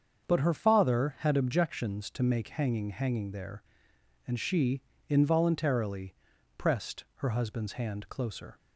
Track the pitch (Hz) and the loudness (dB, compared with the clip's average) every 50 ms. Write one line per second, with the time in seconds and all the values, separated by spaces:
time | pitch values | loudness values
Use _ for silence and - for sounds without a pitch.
0 | _ _ _ _ _ - 175 160 135 170 156 - - 220 220 220 175 127 123 120 | _ _ _ _ _ 0 0 2 2 0 0 2 2 4 6 6 4 4 4 2
1 | 135 147 - - - 151 143 139 127 123 120 170 170 - - - 127 104 98 104 | 0 -2 -4 -2 -2 2 2 2 0 2 2 0 0 0 -2 -6 -4 -4 -4 -4
2 | 104 - _ - 127 123 123 117 107 - - - 147 127 117 110 104 104 98 - | -8 -8 _ 0 0 2 2 0 -2 -4 -4 -2 0 0 0 -2 -2 -4 -4 -4
3 | 135 131 123 113 101 98 98 98 92 95 101 104 _ _ _ _ _ _ _ _ | -2 -2 0 -2 -2 -4 -6 -6 -8 -8 -10 -12 _ _ _ _ _ _ _ _
4 | _ _ _ _ _ - 123 117 - - 190 170 135 123 135 139 _ _ _ _ | _ _ _ _ _ -4 -4 -4 -2 -2 0 2 2 2 0 -4 _ _ _ _
5 | _ _ 147 143 147 143 160 160 170 170 165 - 160 147 131 120 110 101 101 98 | _ _ 4 4 6 6 4 4 4 2 2 2 0 0 2 2 0 -2 -4 -6
6 | 95 92 _ _ _ _ _ _ _ _ _ - - 175 135 104 - - - - | -8 -10 _ _ _ _ _ _ _ _ _ 0 0 0 0 0 -4 -10 -12 -14
7 | - _ _ _ - 127 110 120 120 107 - 117 110 98 - - 120 110 101 101 | -16 _ _ _ -4 -2 0 0 -2 -2 -4 -6 -6 -6 -4 -4 -4 -4 -4 -6
8 | 104 - - - 123 113 - - 92 82 - _ _ _ _ | -8 -8 -6 -6 -6 -6 -6 -10 -14 -16 -18 _ _ _ _